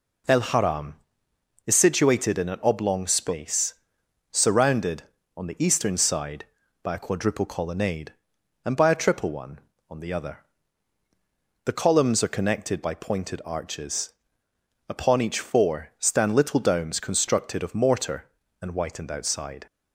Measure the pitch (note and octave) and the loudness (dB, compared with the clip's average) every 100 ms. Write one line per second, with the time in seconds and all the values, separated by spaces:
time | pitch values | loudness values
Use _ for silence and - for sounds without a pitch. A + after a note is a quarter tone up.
0 | _ _ - C3 A#2 B2 F#2+ D2+ D2 - | _ _ 2 2 4 2 2 0 -8 -16
1 | _ _ _ _ _ _ - - F3+ D3 | _ _ _ _ _ _ 0 4 4 6
2 | C#3 B2 A2 F#2 F2+ F#2+ A#2+ G#2+ G#2 F#2+ | 4 4 0 0 -2 0 0 2 -2 -2
3 | F#2 - - E2 D2+ - - - _ _ | 0 -2 -2 -6 -4 -2 -2 -6 _ _
4 | _ _ _ - A2+ G#2 C3+ B2+ F2+ D#2 | _ _ _ 0 2 4 4 2 -2 -6
5 | - _ _ - F2+ - F3 - G#2+ F2+ | -12 _ _ -12 -10 -2 0 2 0 0
6 | - D#2+ D2 D2 - _ _ _ - E2+ | 0 0 -6 -10 -16 _ _ _ -8 -8
7 | - F#2 G#2+ - F#2+ - E2+ F2 G2+ D#2+ | -4 -2 -2 0 -4 -2 -4 -2 -2 -2
8 | D#2 _ _ _ _ _ - C3 D#3+ D#3+ | -10 _ _ _ _ _ -6 2 2 4
9 | - F3 F2+ D2 B1+ D2 _ _ _ D#2+ | 0 0 -4 -6 -12 -16 _ _ _ -12
10 | E2+ F2 D2 - _ _ _ _ _ _ | -6 -6 -6 -14 _ _ _ _ _ _
11 | _ _ _ _ _ _ - - E3+ D#3+ | _ _ _ _ _ _ -6 0 4 6
12 | C3 A2+ G2+ - G2 G#2+ - F2+ E2 E2 | 4 2 0 0 0 0 -2 -4 -4 -6
13 | - G2 F#2 F2 E2 D#2+ - - D2 - | -4 -4 -4 -8 -6 -8 -6 -10 -6 -6
14 | - _ _ _ _ _ _ _ - - | -6 _ _ _ _ _ _ _ -12 0
15 | - B2+ A2+ - - B2+ F#2 D2+ D2+ _ | 4 4 2 -4 2 4 4 0 -10 _
16 | - - G#2+ A#2 D3 C3 G#2+ F2 D#2+ - | 0 2 4 2 2 2 2 2 -2 -6
17 | - F#2 - A2 - F2+ F2 G#2+ C3 B2 | -2 -2 2 0 0 -6 -4 0 2 2
18 | - C#2 - _ _ _ F#2 F2 D#2+ - | -2 -8 -10 _ _ _ -6 -4 -4 -6
19 | D2+ D2 - - C#2+ C2+ - _ _ | -8 -6 -4 -6 -8 -12 -18 _ _